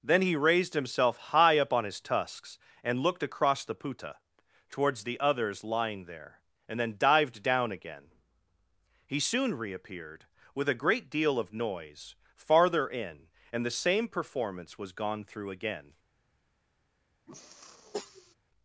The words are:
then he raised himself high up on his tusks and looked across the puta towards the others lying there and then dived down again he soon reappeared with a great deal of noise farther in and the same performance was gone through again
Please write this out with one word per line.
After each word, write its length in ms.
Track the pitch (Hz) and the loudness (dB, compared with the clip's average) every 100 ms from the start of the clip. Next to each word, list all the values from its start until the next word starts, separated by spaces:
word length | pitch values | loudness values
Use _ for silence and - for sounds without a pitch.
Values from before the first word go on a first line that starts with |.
then 180 | 123 175 | 4 4
he 140 | 185 | 4
raised 380 | 156 151 175 175 | 4 4 4 2
himself 440 | 156 127 - 123 - | -4 -2 2 2 2
high 400 | - 151 165 156 | 0 6 6 6
up 160 | 139 | 2
on 100 | 123 | 0
his 180 | 104 - | -2 -8
tusks 560 | - 120 87 - - - _ _ | -2 -2 -2 -10 -18 -20 _ _
and 180 | 120 123 | -2 0
looked 200 | 156 180 | 0 0
across 420 | 143 - 143 135 | -8 0 2 2
the 120 | - | -4
puta 420 | 110 143 123 80 - _ _ _ _ _ | -8 -8 -10 -12 -14 _ _ _ _ _
towards 340 | - 143 120 | 0 0 0
the 160 | 101 123 | -8 0
others 440 | 143 131 110 95 | 0 2 -2 -4
lying 420 | 107 113 113 101 | -4 -2 -2 -4
there 360 | 87 82 73 - _ _ - | -12 -14 -16 -20 _ _ -10
and 120 | 113 | -4
then 180 | 117 101 | -4 2
dived 460 | 139 151 143 113 | 4 6 2 -2
down 280 | 127 127 120 | 0 0 0
again 360 | 90 82 73 69 _ _ _ _ _ _ _ _ _ | -6 -12 -16 -18 _ _ _ _ _ _ _ _ _
he 140 | _ 143 | _ -4
soon 380 | - 247 269 135 | 0 0 0 -2
reappeared 680 | 110 92 - 90 78 80 - _ - | -6 -8 -10 -12 -12 -18 -20 _ -12
with 120 | - 139 | -2 0
a 80 | |
great 340 | 120 147 240 156 | 2 2 0 -2
deal 280 | 151 156 127 | 0 2 0
of 160 | 98 | -2
noise 640 | 107 113 90 76 73 - - _ | -4 -4 -6 -12 -18 -20 -20 _
farther 520 | _ - 160 175 165 135 | _ 4 6 6 2 -2
in 420 | 123 95 78 - _ _ | -4 -6 -10 -20 _ _
and 140 | 120 | -4
the 60 | 120 | -2
same 360 | - 180 202 226 | -2 0 0 -2
performance 680 | 180 - 139 107 90 82 - | -6 -6 -4 -4 -4 -12 -12
was 140 | 98 | -12
gone 320 | 92 107 107 | -4 -4 -4
through 280 | 101 110 98 | -8 -10 -8
again 420 | 95 110 87 71 _ _ _ _ _ _ _ _ _ _ _ _ _ - - - - - - - - - 381 _ _ _ _ | -6 -6 -6 -12 _ _ _ _ _ _ _ _ _ _ _ _ _ -20 -20 -20 -20 -20 -20 -10 -10 -10 -20 _ _ _ _